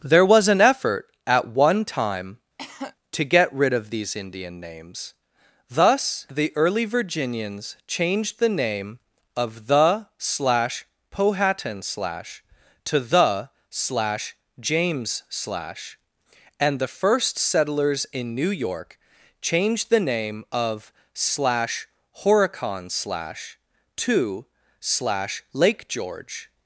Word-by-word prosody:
There 165 +6 +8
was 215 +1 +8
an 205 -2 +5
effort, 260 +4 +4 0.2
at 125 -1 +3
one 150 - +4
time, 95 - -5 0.7
to 155 - -1
get 175 +2 +5
rid 135 -1 +2
of 110 -4 -2
these 110 -3 -4
Indian 95 -3 -10
names. 85 +1 -12 0.6
Thus] - - +3
the 150 +3 -1
early 180 +10 +2
Virginians 125 - -4
changed 210 +6 -1
the 230 -1 +3
name 110 - -3 0.3
of 115 -2 -5
the 165 - +4
slash 125 -3 0 0.2
Powhatan 195 - 0
slash - - -7 0.4
to 150 - +1
the 125 - +3 0.2
slash 105 -1 -3 0.2
James 155 - -1
slash, - - -8 0.6
and 145 -2 +2
the 130 - -1
first 220 - +1
settlers 145 -2 +1
in 120 -3 -6
New 150 +11 -1
York 180 - -6 0.4
changed 210 +6 0
the 230 - +6
name 110 - -3
of 115 -3 -4 0.2
slash 120 -4 -1 0.3
Horicon 190 - +1
slash - - -6 0.4
to - - -1 0.3
slash - - -2
Lake - - +2
George - - -8
140 Hz, 110 wpm, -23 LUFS, -, 0.7 s, There